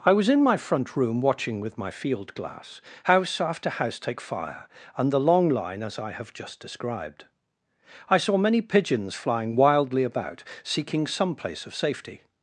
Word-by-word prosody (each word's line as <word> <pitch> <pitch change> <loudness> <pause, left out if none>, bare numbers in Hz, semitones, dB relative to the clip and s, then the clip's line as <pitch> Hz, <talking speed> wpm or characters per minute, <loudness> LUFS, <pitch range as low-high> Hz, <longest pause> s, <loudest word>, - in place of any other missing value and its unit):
I 185 - +7
was 210 +4 +3
in 285 +2 +6
my 250 -7 +5
front 150 -9 -2
room 120 -3 0
watching 130 -5 0
with 110 +2 -8
my 95 - -6
field 130 -2 -5
glass, - - -12 0.2
house 185 0 +4
after 165 -1 -2
house - - -4
take - - -6
fire - - -8 0.3
and 130 +2 +1
the 140 - +3
long 170 +4 +5
line 100 - -2
as 110 -1 -8
I 110 0 -7
have - - -11
just - - -13
described. 115 -12 -9 0.8
I 190 - +7
saw 195 +2 +2
many 220 +4 +3
pigeons 130 - +1
flying 115 -1 -2
wildly 135 -1 +5
about, 125 - -5 0.2
seeking 155 0 -2
some 180 +2 -1
place - - -8
of - - -14
safety. - - -4
140 Hz, 180 wpm, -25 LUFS, 115-180 Hz, 0.8 s, I